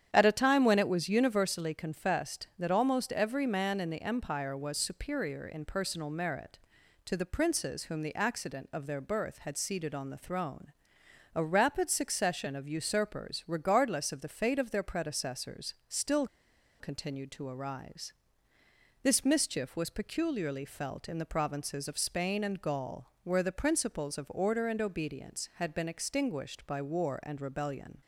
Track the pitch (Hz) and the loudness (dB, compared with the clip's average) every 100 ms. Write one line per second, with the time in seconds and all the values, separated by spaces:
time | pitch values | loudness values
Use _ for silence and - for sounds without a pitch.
0 | _ - 208 - 269 277 247 202 196 180 | _ 8 8 6 6 8 8 6 4 2
1 | 160 214 262 208 190 - 160 151 160 156 | 2 4 4 4 0 0 -4 -4 -8 -2
2 | 190 160 147 - - - 170 190 262 254 | 0 0 -2 -10 -14 -6 2 4 4 2
3 | - - 214 269 269 190 196 196 170 160 | 0 0 0 2 0 2 2 0 -2 -2
4 | - 240 - 147 139 139 147 147 - - | -2 -4 -2 -4 -2 -4 -4 -2 -4 -4
5 | - 285 170 139 - 156 151 190 185 170 | -4 -2 -4 -4 -8 -8 -6 -4 -4 -4
6 | 151 156 175 135 - - _ _ _ _ | -6 -2 -2 -4 -8 -20 _ _ _ _
7 | - 185 180 - 339 320 139 139 - 160 | -4 -2 -2 2 2 2 -2 -6 -6 -4
8 | 156 - 214 - - 135 - 156 139 143 | -2 0 0 0 -8 -8 -8 -8 -4 -6
9 | 139 214 165 - - 143 - 190 156 143 | -2 -2 -2 -6 -6 -4 -2 -2 -2 -4
10 | 135 135 - 180 160 127 - _ _ _ | -6 -10 -4 -2 -2 -6 -16 _ _ _
11 | - - - 160 160 185 262 - 359 - | -20 -20 -4 -2 4 6 6 4 0 0
12 | 285 - 185 - 147 139 143 156 - 214 | 0 2 0 0 -4 -6 -4 -4 2 2
13 | 208 135 110 - - 165 190 214 269 151 | 2 -4 -8 -8 -4 -2 6 6 6 0
14 | - 139 151 - 226 277 240 208 190 180 | -2 -4 -10 0 2 2 0 -2 -2 -4
15 | 151 - 135 127 - - - - _ - | -2 -2 -4 -6 -8 -8 -10 -10 _ -4
16 | - 294 262 _ _ _ _ _ - 143 | 2 2 2 _ _ _ _ _ -8 -6
17 | 147 139 135 - 135 127 139 135 - - | -6 -6 -8 -8 -8 -6 -6 -6 -10 -12
18 | - _ _ _ _ _ _ _ _ _ | -14 _ _ _ _ _ _ _ _ _
19 | 269 - 269 311 - - 123 - 165 - | 4 4 6 4 4 -2 -4 -2 -4 -4
20 | - - 330 254 151 135 143 - 139 - | -4 -2 0 0 -2 -2 -8 -6 -6 -6
21 | - 165 160 165 151 143 - 143 143 - | -6 -6 -2 0 0 -2 -4 -6 -6 -2
22 | - 175 180 202 208 190 156 139 127 - | -2 0 0 0 -2 -2 -2 -2 -2 -8
23 | - _ 175 180 185 - 294 320 - - | -12 _ 2 2 2 2 2 2 0 -2
24 | 143 147 139 - 196 226 226 220 214 170 | -4 -4 -6 0 2 2 0 0 -2 -2
25 | 151 135 - - - - 170 165 165 165 | -4 -6 -10 -10 -10 -4 -4 -2 -4 -4
26 | - 277 269 151 131 - - 143 143 175 | -2 0 0 -2 -6 -12 -6 -6 -2 0
27 | 160 127 - 147 139 139 147 139 - - | 0 -2 -6 -6 -6 -4 -4 -4 -10 -16